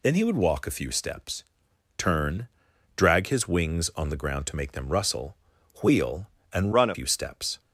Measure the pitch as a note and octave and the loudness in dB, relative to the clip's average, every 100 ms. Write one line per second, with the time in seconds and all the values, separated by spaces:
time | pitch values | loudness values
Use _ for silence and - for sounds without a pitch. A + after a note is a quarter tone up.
0 | C3 F3 A3+ F3+ F2 C#2+ - - C2 - | 2 2 2 2 2 2 -4 -6 -4 -4
1 | - - - - _ _ _ _ _ - | -6 -10 -12 -14 _ _ _ _ _ -4
2 | G2 E2 D2 F2 A#2+ _ _ _ _ - | 0 2 0 -4 -8 _ _ _ _ 2
3 | F#2 F2 F#2+ C3 - F2 D#2+ E2+ E2+ - | 6 6 2 -4 0 0 0 -2 -2 -4
4 | D2+ C#2+ D2 C#2 C#2+ D2 C#2 - C2 F2+ | -4 -4 -4 -4 -4 -6 -6 -8 -2 -2
5 | G2+ - C#2 - _ _ _ - - B2 | -2 -4 -10 -14 _ _ _ 0 2 4
6 | B1 D2+ G2+ _ _ F2+ G2 A#2 A#2+ F#2 | 2 -6 -12 _ _ -2 2 4 4 0
7 | B1+ - - - - - _ | -4 -4 -6 -8 -8 -8 _